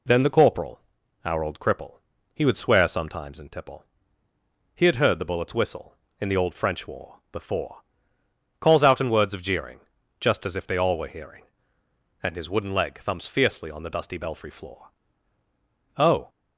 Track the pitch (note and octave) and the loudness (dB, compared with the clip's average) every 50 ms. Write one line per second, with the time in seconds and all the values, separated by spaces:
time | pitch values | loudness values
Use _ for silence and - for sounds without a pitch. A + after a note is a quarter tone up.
0 | _ - B2 B2+ C3 C#3+ - D#3+ D3+ A#2+ - - D#2 B1 A#1 _ _ _ _ _ | _ 4 4 4 4 4 6 6 6 6 6 0 -8 -8 -10 _ _ _ _ _
1 | _ _ _ _ _ F2 E2 D#2+ D#2+ D#2 D#2 - - A#2 G2+ - C#2 C2 - _ | _ _ _ _ _ -4 -2 -2 -2 -4 -8 -2 -2 -2 -2 -2 -4 -18 -18 _
2 | _ _ _ _ _ _ _ - D3+ C3 A2 - - - A2+ G2 F2 D#2+ - F2+ | _ _ _ _ _ _ _ 0 0 0 0 0 2 4 6 6 4 4 0 -4
3 | E2 D#2 - E2+ D2 C#2 C#2 D2+ D2+ C#2+ - F2 - - C#2 D2+ _ _ _ _ | -6 -6 -8 -12 -12 -12 -14 -16 -16 -14 -14 -14 -14 -14 -18 -18 _ _ _ _
4 | _ _ _ _ _ _ _ _ _ _ _ _ _ _ _ - F3 F3 E3 A#2 | _ _ _ _ _ _ _ _ _ _ _ _ _ _ _ 2 2 2 2 4
5 | D3 A#2+ F2+ D#2+ F2+ D#2+ F2 E2+ E2 - - A#2 G#2+ - - - - - _ _ | 2 2 2 0 -2 -4 -4 -4 -4 -4 -2 -2 -2 -2 -4 -14 -16 -18 _ _
6 | _ _ _ _ G#2 G2 G2 F#2 F2+ F2+ - - - G2+ F2 - - - C#2 C2 | _ _ _ _ -4 -2 0 0 0 -2 -2 -2 -2 -2 -2 -4 -10 -12 -14 -14
7 | C2 - - _ _ _ - E2+ - - G#2 F2 C#2+ - - - _ _ _ _ | -16 -20 -20 _ _ _ -14 -14 -8 -6 -4 -4 -4 -8 -12 -20 _ _ _ _
8 | _ _ _ _ _ _ _ _ _ _ _ _ - D#3+ D#3+ D3+ C#3+ C#3 C3 - | _ _ _ _ _ _ _ _ _ _ _ _ 6 6 6 8 8 6 6 4
9 | C3+ B2 A2+ G#2+ G#2 G2 G2+ F#2 F2 G2 F#2+ E2 C2+ B1 B1 - _ _ _ _ | 2 2 4 2 2 2 -2 -6 -4 -2 -2 -2 -4 -10 -18 -20 _ _ _ _
10 | _ _ _ _ - A#2+ G#2 - - G2 F2 F#2 - - F#2+ F2+ F#2 F#2 F2+ D#2+ | _ _ _ _ 0 0 0 0 -4 -6 -6 -6 -6 -4 -2 0 2 0 0 -2
11 | D2+ C#2+ - E2 D2 - - - - _ _ _ _ _ _ _ _ _ _ _ | -4 -8 -10 -14 -14 -14 -18 -20 -20 _ _ _ _ _ _ _ _ _ _ _
12 | _ _ _ _ - F#2 E2 F2 D#2+ D#2+ F#2 A2 G2+ G2 G2 F#2+ E2+ D2 - - | _ _ _ _ -6 -6 -6 -6 -8 -4 -4 -4 -4 -2 -2 -2 -2 -2 -6 -10
13 | - - F#2+ F2 - - - C#3 C3 G#2+ - - - D#2 D2+ D#2 D#2+ E2+ E2+ E2+ | -8 -6 -6 -6 -10 -6 -2 0 0 0 -2 -6 -12 -12 -12 -10 -10 -8 -8 -8
14 | - - F#2 E2+ E2+ E2 D2+ - - D2+ - - - B1+ - _ - - _ _ | -8 -8 -10 -8 -8 -8 -8 -10 -14 -18 -16 -16 -18 -18 -18 _ -20 -20 _ _
15 | _ _ _ _ _ _ _ _ _ _ _ _ _ _ _ _ _ _ _ - | _ _ _ _ _ _ _ _ _ _ _ _ _ _ _ _ _ _ _ 2
16 | C#3+ E3+ D3 D#2 B1+ - _ _ _ _ _ | 2 2 2 0 -2 -12 _ _ _ _ _